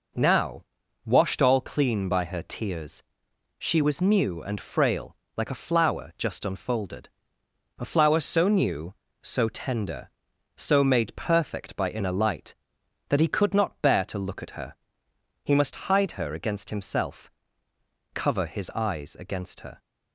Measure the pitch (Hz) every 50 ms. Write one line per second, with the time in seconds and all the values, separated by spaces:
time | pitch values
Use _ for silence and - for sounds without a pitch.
0 | _ _ _ 120 127 165 190 160 92 69 60 71 - _ _ _ _ _ _ _
1 | _ 113 113 143 165 - - - 143 127 131 131 - - - 147 143 127 113 104
2 | 98 92 92 92 90 85 98 85 85 - - - 113 101 90 82 78 73 - -
3 | - _ _ _ _ _ _ _ _ _ _ _ - - - 165 143 147 143 -
4 | 180 196 214 202 143 98 87 85 76 - 104 101 - - - 160 143 123 101 78
5 | 58 - - _ _ _ _ - 113 - 135 - - - 170 165 165 147 92 71
6 | 65 78 - - - 107 - - - 98 92 - - - 123 113 104 90 - 64
7 | - - _ _ _ _ _ _ _ _ _ _ _ _ _ - 120 - - 165
8 | 151 151 151 160 151 - - 165 175 202 214 196 135 95 80 73 80 92 - _
9 | _ _ _ _ - - - - 117 113 - - - - 123 113 104 87 76 64
10 | 53 - _ _ _ _ _ _ _ _ _ - - - 151 143 139 135 131 123
11 | 113 107 - - - - 165 170 156 - - 71 - - - - 98 92 78 110
12 | 101 92 92 98 110 107 87 - _ - - _ _ _ _ _ _ _ _ _
13 | _ _ - 143 160 - - - 202 190 196 202 196 - _ _ - 139 120 98
14 | 92 - - 104 98 92 - - - - - - 67 67 - _ _ _ _ _
15 | _ _ _ _ _ _ _ _ _ - 147 143 143 - - - - - 190 196
16 | 202 180 - - 85 73 76 85 - 110 104 101 - - 110 104 95 - - 131
17 | 95 71 - - - - _ _ _ _ _ _ _ _ _ _ _ _ _ _
18 | _ _ _ - - 147 123 101 87 80 - 104 92 - - 113 113 104 87 78
19 | 73 73 - - 90 - 95 92 90 - - - - - 60 - _ _ _ _
20 | _ _